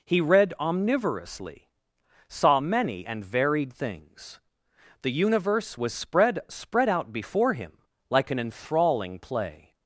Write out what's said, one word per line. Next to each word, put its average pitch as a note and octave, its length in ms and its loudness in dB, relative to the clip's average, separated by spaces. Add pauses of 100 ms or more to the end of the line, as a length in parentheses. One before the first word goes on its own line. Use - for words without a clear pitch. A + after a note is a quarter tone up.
He F3 160 2
read F#3 380 4
omnivorously, E3 1080 -4 (580)
saw C#3+ 320 6
many D3 460 -2
and G#2+ 220 -8
varied C3+ 480 0
things; F2 680 -10 (640)
the C3 100 -2
universe G3+ 680 0
was A#2+ 180 -4
spread G3 540 2
spread - 420 0
out E3+ 240 -2
before F#3+ 420 0
him G2+ 240 -10 (320)
like C3 200 2
an C3 80 0
enthralling A#2 800 -2
play. F2 540 -6 (120)